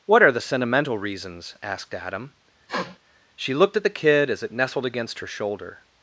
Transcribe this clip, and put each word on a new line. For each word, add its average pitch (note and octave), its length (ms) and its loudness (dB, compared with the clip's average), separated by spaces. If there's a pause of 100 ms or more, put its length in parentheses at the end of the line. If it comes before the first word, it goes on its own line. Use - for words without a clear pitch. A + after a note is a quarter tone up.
"What G#3+ 160 8
are D#3 80 8
the A#2 100 -2
sentimental B2+ 560 -2
reasons?" F#2+ 640 -10
asked G2 320 -10
Adam. F#2+ 400 -10 (1040)
She - 160 -6
looked F#3 240 4
at - 80 -2
the - 80 0
kid D3 400 4
as G2+ 100 -2
it G#2+ 120 -8
nestled B2+ 340 -2
against A#2+ 320 -6
her G2+ 80 -10
shoulder. F#2+ 560 -8 (200)